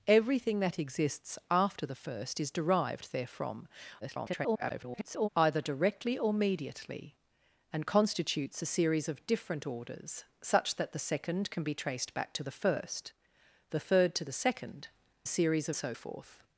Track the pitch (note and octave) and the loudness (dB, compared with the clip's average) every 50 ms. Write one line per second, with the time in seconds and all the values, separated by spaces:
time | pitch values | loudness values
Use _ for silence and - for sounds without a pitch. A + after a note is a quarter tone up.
0 | _ - G#3+ A3 A3 A#3+ C#4 B3 - A3+ G#3+ G#3 G3 F#3 - - D3+ C3 - - | _ 8 8 8 8 6 0 2 2 0 2 2 2 0 0 -2 -6 -4 0 2
1 | D#3 C#3 - - _ - - - _ _ F3 F3+ G3 G3 - - - B2+ C#3 - | 2 2 0 -4 _ -14 -14 -14 _ _ 4 4 4 2 0 -4 -6 -6 -8 -8
2 | - D#3+ B2+ G2+ A#2 - - - D#3 C#3 - F3+ D#3 E3 F#3 F3+ C#3+ A#2+ B2 - | -8 -8 -6 -6 -6 -6 -4 -4 -4 -2 -2 -2 2 4 4 4 2 0 -4 -6
3 | - - - C3 B2 - - - C#3 B2 A2 A2+ - - - - - - - - | -8 -6 -4 -4 -4 -6 -6 -6 -4 -4 -4 -8 -12 -16 -18 -18 -18 -18 -14 -12
4 | - C3+ - C3 A#2 A2 - - C#3+ - A3 - - B2 - - - B2 B2 - | -12 -8 -6 -6 -6 -4 -4 -2 0 -2 0 -2 -2 -6 -6 -6 -8 -10 -8 -8
5 | - - - E4 A3 - _ E3+ D#3+ D#3 C#3+ D#3 C3+ - C#3+ C3+ E3 G#3 - - | -8 -8 -2 -2 -2 0 _ 4 4 6 4 2 -2 -2 -2 2 0 0 0 0
6 | - A#3+ B3+ C4 - G#3+ G#3 G#3 G#3 G3 F#3+ - C#3 B2+ - - - - - - | -4 -4 -2 0 0 0 2 2 2 2 0 -2 -4 -8 -10 -12 -12 -10 -10 -10
7 | - D3 _ _ _ _ _ _ _ _ _ _ _ _ - D#3 D3+ - - G#3 | -10 -14 _ _ _ _ _ _ _ _ _ _ _ _ -6 -4 -4 4 4 4
8 | G#3+ G#3 - - D#3+ - - D#3+ C#3 C3 - - E3 - - - E3+ D#3+ D#3+ D#3 | 4 4 0 -2 -2 -2 -2 -2 -4 -4 -6 -6 -6 -2 2 2 4 4 4 2
9 | D3 - D3 - _ - A3+ - - - E3+ D3 - D3 A#2+ A#2 A#2+ - - - | 0 -2 -6 -6 _ 0 0 0 0 -6 -6 -4 -4 -6 -6 -6 -8 -10 -12 -10
10 | - D3+ - - - _ _ _ - - - - - - - - E3+ - - - | -10 -12 -12 -14 -16 _ _ _ -2 4 4 4 4 2 -2 -2 -2 -2 -2 -8
11 | - - D#3+ C#3+ - - E3+ F#3 G#3 - - F3 D3+ D3+ C#3+ - - D3 C3 B2 | -2 -2 -2 -2 0 -2 -2 -2 -2 -2 -2 -2 -2 -2 -4 -2 -4 -4 -4 -4
12 | - - _ C3+ - - _ - C#3 C3+ - - - G3 D3+ - - - - - | -6 -6 _ -4 -6 -4 _ -6 -6 -6 -6 0 2 2 2 2 -2 -6 -8 -10
13 | _ - _ _ _ _ _ _ _ _ _ _ _ _ - D3+ - - F#3+ F#3 | _ -12 _ _ _ _ _ _ _ _ _ _ _ _ -4 -4 2 6 6 6
14 | F3+ F3 E3+ - D3+ C3+ C3+ - - - - - - A2+ - C#3 - - _ _ | 6 6 2 -2 -6 -6 -8 0 0 0 0 0 -10 -12 -12 -14 -16 -18 _ _
15 | _ _ _ _ _ - - - E3+ D#3+ D#3+ D#3+ D3 - D3 - - B2+ A2+ - | _ _ _ _ _ -4 2 4 4 4 4 2 0 -2 -4 -4 -4 -6 -6 -8
16 | - - - - - - - - _ _ _ | -10 -10 -10 -10 -12 -16 -20 -20 _ _ _